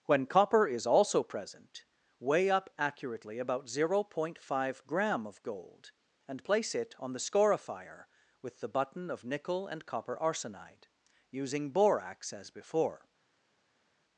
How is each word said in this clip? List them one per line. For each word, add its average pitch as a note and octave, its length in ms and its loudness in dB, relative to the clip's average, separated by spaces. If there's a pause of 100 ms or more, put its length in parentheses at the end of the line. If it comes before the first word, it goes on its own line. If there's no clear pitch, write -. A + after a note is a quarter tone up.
When C#3 200 4
copper G3+ 420 6
is A#2+ 200 -2
also D#3+ 340 6
present, - 640 -12 (340)
weigh D#3+ 300 2
up F#3+ 280 0
accurately A#2 600 -6
about B2+ 320 -4
zero D#3+ 340 2
point D#3+ 360 -6
five C3+ 480 -4
gram D#3+ 400 0
of G#2 160 -16
gold, - 480 -12 (360)
and C3+ 180 -10
place A3 280 0
it A#2 260 -4
on C3 140 -8
the B2 60 -8
scorifier A#2 840 0 (400)
with B2 160 -10
the A#2 100 -6
button D3+ 400 -2
of A#2 160 -8
nickel F3 400 -4
and D#3 220 -10
copper A2+ 340 -6
arsenide, G2+ 640 -6 (440)
using C#3 400 -4
borax C3 600 2
as G2+ 200 -14
before. G#2+ 560 -4 (1120)